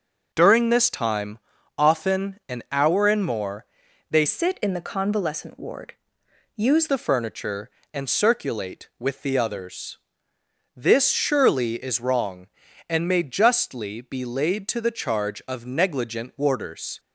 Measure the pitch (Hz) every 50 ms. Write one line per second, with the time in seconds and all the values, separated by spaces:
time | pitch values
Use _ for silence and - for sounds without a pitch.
0 | _ _ _ _ _ _ _ - 170 190 220 240 233 233 233 240 - - - -
1 | 123 113 107 104 104 104 107 - _ _ _ _ _ _ _ - 147 151 160 -
2 | - 190 190 190 196 196 190 - _ - 127 120 - _ 139 139 147 156 175 202
3 | 208 208 214 214 196 151 117 110 104 98 101 107 - _ _ _ _ _ _ _
4 | _ _ 156 156 151 147 - - 330 359 370 - - 202 180 175 170 - - 196
5 | 190 202 208 214 185 160 151 - - - - - 147 127 82 - - - - _
6 | _ _ _ _ _ _ _ _ _ _ _ - 208 254 294 320 311 - 277 240
7 | - - 139 123 117 110 _ - - 107 101 101 107 _ _ _ _ _ - 143
8 | 139 - - - - 214 214 220 - 139 117 107 95 92 92 _ - _ _ _
9 | 117 135 131 _ - 139 131 127 117 107 101 98 92 92 - - - - - _
10 | _ _ _ _ _ _ _ _ _ _ _ _ _ _ _ 127 123 160 226 277
11 | - - - - - - 294 294 269 226 160 131 123 113 113 117 120 131 120 117
12 | 117 127 131 123 110 98 92 92 92 _ _ _ _ _ - - - - 165 160
13 | 170 175 185 180 170 135 - - 208 240 240 - - - - 123 107 101 104 113
14 | 123 _ 139 127 127 120 120 131 147 170 196 214 196 - - 233 208 233 226 -
15 | - 135 113 104 104 104 104 - - - 131 120 117 123 127 147 180 190 156 135
16 | 120 113 107 113 117 127 _ - 143 143 135 110 101 82 80 - - - - -
17 | _ _